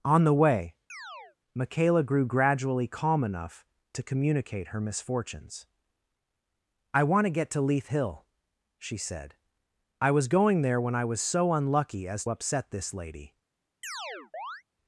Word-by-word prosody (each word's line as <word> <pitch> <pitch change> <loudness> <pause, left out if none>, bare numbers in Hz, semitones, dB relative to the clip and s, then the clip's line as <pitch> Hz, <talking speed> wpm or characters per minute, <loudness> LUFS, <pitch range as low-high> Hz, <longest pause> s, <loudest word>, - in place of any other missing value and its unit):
On 160 +4 +6
the 150 -2 +6
way, 125 - +3 0.8
Michaela 165 +7 +2
grew 140 0 +1
gradually 130 0 +2
calm 155 +3 0
enough 85 -7 -7 0.3
to 130 - -7
communicate 135 - -2
her 105 +6 -6
misfortunes." 105 -4 -6 1.3
I 140 - +6
want 200 +8 +4
to - - 0
get 160 -4 -2
to 145 - -1
Leith 140 -1 0
Hill," 125 - -3 0.5
she - - -8
said. - - -8 0.7
"I 135 +1 +4
was 140 -3 +3
going 190 -3 +4
there 125 -2 +1
when 120 0 -2
I 120 0 0
was 115 -2 -2
so 175 -1 +2
unlucky 140 - -1
as 100 +1 -5
upset 130 +3 -3
this 100 -2 -6
lady." 80 -5 -13
135 Hz, 135 wpm, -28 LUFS, 110-150 Hz, 1.3 s, On